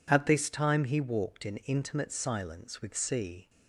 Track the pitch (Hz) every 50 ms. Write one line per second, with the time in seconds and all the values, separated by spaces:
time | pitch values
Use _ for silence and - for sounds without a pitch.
0 | _ - 147 143 139 - 156 143 - - - - 151 151 147 151 147 120 143 151
1 | 143 123 117 107 92 90 - - - 104 101 113 - - 135 139 135 - - 147
2 | 139 - - - - 139 117 104 95 82 78 87 - - - - - 101 - -
3 | - - 139 123 104 87 87 90 - _ _ _ _